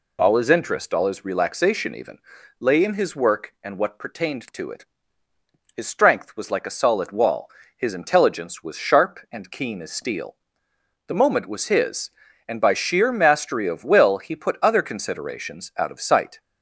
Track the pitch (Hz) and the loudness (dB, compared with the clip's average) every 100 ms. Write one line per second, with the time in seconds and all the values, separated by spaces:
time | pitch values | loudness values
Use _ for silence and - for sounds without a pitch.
0 | _ - 92 113 120 170 - 82 - 85 | _ 0 2 2 4 2 2 -6 -2 0
1 | 95 95 95 90 85 - 185 226 - 58 | 0 -2 -4 -2 -2 0 0 0 -6 -10
2 | - - _ - - _ 123 151 208 202 | -14 -18 _ -20 -20 _ 2 2 2 -2
3 | 190 143 120 104 - _ 104 95 104 _ | -6 0 2 2 -4 _ -12 -4 -4 _
4 | 127 - 165 131 - - 71 50 - _ | -16 -6 -6 -6 -12 -10 -10 -10 -18 _
5 | _ _ _ _ _ _ _ - 113 - | _ _ _ _ _ _ _ -10 -10 4
6 | 202 113 - - 98 95 98 - 127 107 | 4 4 -4 -12 -6 -6 -6 0 2 2
7 | 82 101 110 64 - - - _ 123 92 | -2 2 2 2 -8 -20 -20 _ -6 -6
8 | - 180 131 - 85 - 80 76 - 147 | 2 4 4 0 -12 -12 -12 -10 4 4
9 | 190 - _ 113 95 - 127 98 80 - | 4 -4 _ -16 -14 -8 -6 -6 -10 -8
10 | 131 92 53 _ _ _ _ _ _ _ | -6 -6 -8 _ _ _ _ _ _ _
11 | _ 175 277 135 92 104 - 190 67 - | _ 0 2 0 -4 -8 0 0 0 -4
12 | - _ _ _ - 113 104 95 - 175 | -12 _ _ _ -10 0 2 2 0 0
13 | 240 233 160 147 - 123 98 82 131 196 | 0 4 4 4 -2 -4 -4 -4 2 6
14 | 110 98 - 156 - - 214 226 - 104 | 6 2 -6 -6 -6 0 2 2 -2 -8
15 | - 82 71 62 - 78 - - 76 67 | -6 -6 -8 -8 -12 -12 -10 -4 -4 -4
16 | - 127 - - _ _ | 2 2 2 -16 _ _